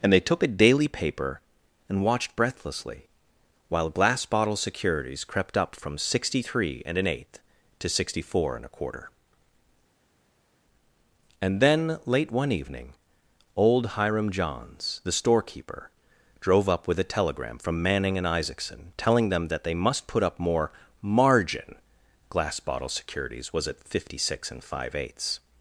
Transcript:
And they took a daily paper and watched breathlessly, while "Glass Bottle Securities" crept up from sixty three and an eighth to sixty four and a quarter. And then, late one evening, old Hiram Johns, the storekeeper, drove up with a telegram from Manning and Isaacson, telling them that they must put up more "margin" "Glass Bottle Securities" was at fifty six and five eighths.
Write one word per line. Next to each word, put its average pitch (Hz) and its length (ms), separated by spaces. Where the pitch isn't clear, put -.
And 101 100
they 95 80
took 170 220
a 170 60
daily 120 400
paper 69 540
and 98 160
watched 117 320
breathlessly, - 680
while 82 200
"Glass 101 360
Bottle 107 300
Securities" 76 680
crept - 340
up 95 180
from 73 240
sixty - 420
three 90 480
and 85 100
an 95 120
eighth - 320
to - 80
sixty - 340
four 73 320
and 57 100
a - 100
quarter. - 360
And 98 180
then, 156 460
late 131 240
one 131 220
evening, 67 420
old 117 300
Hiram 107 440
Johns, 73 720
the 87 80
storekeeper, - 800
drove 98 280
up 87 180
with 87 140
a 95 40
telegram 67 540
from 82 260
Manning 95 340
and 90 100
Isaacson, - 680
telling 117 320
them 85 200
that 80 140
they 82 120
must 95 320
put 113 160
up 87 160
more 82 340
"margin" 113 760
"Glass 78 300
Bottle 64 300
Securities" - 600
was 80 160
at - 160
fifty - 360
six - 320
and 62 120
five 65 320
eighths. - 460